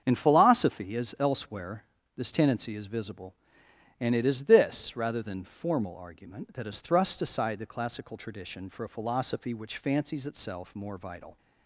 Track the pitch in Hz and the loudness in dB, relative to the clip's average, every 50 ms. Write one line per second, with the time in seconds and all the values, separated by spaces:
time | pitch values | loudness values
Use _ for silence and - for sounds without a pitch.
0 | _ 127 127 - - 156 147 165 190 240 - - - 131 - - 101 92 107 120 | _ 2 0 4 4 6 8 10 10 8 8 6 4 2 0 -2 -8 -6 -4 -4
1 | 123 113 - - 139 143 135 - - - 110 98 90 90 110 110 _ _ _ _ | -4 -6 -2 0 0 0 0 -2 -4 -10 -10 -10 -8 -8 -10 -12 _ _ _ _
2 | _ _ _ - 123 - - - 151 143 123 107 - 120 107 104 104 98 110 117 | _ _ _ -8 -8 -2 2 4 4 4 4 0 -2 -8 -8 -10 -8 -6 -6 -6
3 | 104 107 98 95 95 92 _ _ _ _ _ _ _ _ _ _ _ _ _ _ | -6 -6 -12 -12 -14 -18 _ _ _ _ _ _ _ _ _ _ _ _ _ _
4 | 123 117 120 117 117 135 139 127 143 - 226 220 135 85 - - - - - 120 | 0 2 2 4 4 2 0 0 6 8 8 8 8 4 -2 -8 -8 -8 -6 -4
5 | 113 117 113 117 107 104 98 95 92 - - - - 170 165 135 104 90 85 90 | -2 -2 -2 -4 -4 -4 -6 -6 -8 -10 -14 -6 -2 0 0 0 0 -2 -6 -12
6 | 90 87 82 - 98 123 95 117 240 - - 131 113 104 98 - - - 170 175 | -14 -16 -16 -16 -18 -16 -14 -14 -14 -12 -10 -10 -10 -8 -10 -10 -2 2 2 2
7 | 190 - - - 170 - - - 117 110 110 98 110 - - 123 117 120 - - | 4 2 -2 -4 -4 -4 -2 -2 -2 -2 -4 -6 -10 -10 -6 -6 -6 -6 -6 -10
8 | - - 113 107 - 117 104 104 90 - - 98 95 92 - - 117 101 - - | -12 -12 -14 -12 -12 -12 -12 -10 -12 -12 -10 -10 -10 -12 -8 -10 -10 -10 -8 -6
9 | 107 117 120 131 127 - - - - 123 117 107 110 - - - _ 143 139 147 | -4 -2 0 0 0 -2 -4 -4 -4 -6 -6 -6 -8 -12 -12 -6 _ 0 0 0
10 | 147 - 160 143 127 143 - - - 110 92 87 90 - _ 104 101 104 101 90 | 0 -2 -8 -6 -8 -8 -8 -8 -8 -6 -8 -8 -10 -10 _ -10 -8 -8 -8 -10
11 | 95 92 87 80 78 80 82 _ _ _ _ _ _ | -10 -12 -12 -12 -16 -18 -20 _ _ _ _ _ _